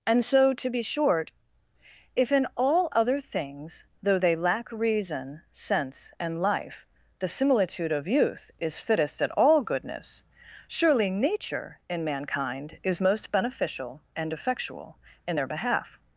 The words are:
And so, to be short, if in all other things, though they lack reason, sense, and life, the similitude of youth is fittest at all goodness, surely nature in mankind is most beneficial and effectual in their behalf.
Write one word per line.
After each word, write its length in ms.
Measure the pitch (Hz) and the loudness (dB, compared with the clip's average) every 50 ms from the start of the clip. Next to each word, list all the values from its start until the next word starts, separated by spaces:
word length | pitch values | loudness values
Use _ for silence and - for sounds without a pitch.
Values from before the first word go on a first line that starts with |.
| _ | _
And 180 | 214 233 247 233 | 2 2 4 4
so, 300 | - 262 269 269 269 262 | 6 6 6 6 6 2
to 160 | - - 262 | 0 -4 -4
be 120 | 233 240 | -2 -2
short, 480 | 226 - - 294 302 254 175 160 160 - _ _ _ _ _ _ _ _ _ _ _ - - - _ _ _ | -4 -4 -2 0 2 2 2 2 -2 -6 _ _ _ _ _ _ _ _ _ _ _ -20 -20 -20 _ _ _
if 160 | - 254 - | 0 2 2
in 140 | 285 269 269 - _ | 2 2 2 0 _
all 320 | - 254 269 311 349 359 - | 0 2 4 4 2 2 2
other 280 | - 226 226 233 269 285 | 2 2 2 2 0 -2
things, 680 | - - - 185 143 139 139 143 147 165 - - - _ _ _ | -4 -4 -4 -4 -4 -4 -8 -10 -8 -6 -6 -8 -8 _ _ _
though 160 | - 202 196 | 0 2 2
they 160 | 185 180 175 165 | 4 4 2 2
lack 380 | 165 170 175 190 226 240 - | 2 2 0 0 0 -4 -8
reason, 720 | 233 214 226 226 220 214 202 180 160 131 135 135 147 160 _ _ | -6 -2 0 0 0 0 -2 -2 -4 -6 -6 -8 -12 -14 _ _
sense, 640 | - - - - 208 170 143 131 131 - - - - | -4 -2 0 2 2 0 0 -2 -6 -12 -14 -14 -8
and 220 | _ 170 165 165 165 | _ -4 -4 -2 0
life, 460 | 175 202 190 - - - - - - _ _ _ _ _ _ _ | 0 0 0 -2 -4 -8 -16 -18 -20 _ _ _ _ _ _ _
the 80 | 185 | -2
similitude 640 | 170 - - 269 285 262 220 190 175 - - 170 156 | -2 0 2 2 4 4 4 2 0 -2 -4 -2 0
of 160 | 156 147 143 | 0 -2 0
youth 420 | 170 233 302 240 151 - - - - _ _ | 0 2 2 2 2 0 -6 -16 -20 _ _
is 200 | 165 160 - - | -4 -2 -2 -4
fittest 420 | - - 226 180 151 147 - - | 0 0 2 2 2 0 0 -2
at 80 | 151 - | -4 -2
all 280 | - - 226 285 320 302 | 2 4 6 6 6 4
goodness, 600 | 220 - 143 127 - 127 - - - - - - _ _ _ _ - - - - - | 2 0 -4 -4 -4 -6 -8 -4 -2 -2 -2 -2 _ _ _ _ -20 -20 -20 -20 -12
surely 420 | _ - - 330 330 285 233 208 190 | _ -2 2 4 4 4 4 2 0
nature 680 | 185 196 233 330 415 - - - 147 123 - - 151 _ _ - | 0 0 0 0 0 -2 -4 -6 -6 -8 -8 -10 -16 _ _ -8
in 140 | 180 170 160 | -6 -4 -2
mankind 760 | 156 143 139 143 - - 143 139 127 127 135 147 151 - - | -4 -4 -4 -6 -6 -4 -4 -2 -4 -4 -6 -10 -12 -14 -6
is 200 | - 190 180 - | -2 -2 0 2
most 280 | 190 185 208 208 - - | 2 2 2 0 -2 -2
beneficial 680 | - 190 208 247 247 - 185 151 - - 131 120 131 151 _ _ _ | -2 0 0 -2 -2 -4 -4 -4 -4 -8 -8 -10 -10 -14 _ _ _
and 160 | 165 160 160 | -6 -4 -4
effectual 680 | 156 - - 254 247 - - - - 73 - - - _ _ - - _ _ | -4 -4 -2 -4 -2 -2 -6 -8 -8 -12 -14 -16 -20 _ _ -20 -20 _ _
in 80 | - 170 | -2 -2
their 140 | 156 135 | -2 -2
behalf. 520 | - 151 160 202 247 220 - - - - _ _ _ _ | -2 -4 -4 -2 0 -2 -2 -2 -6 -20 _ _ _ _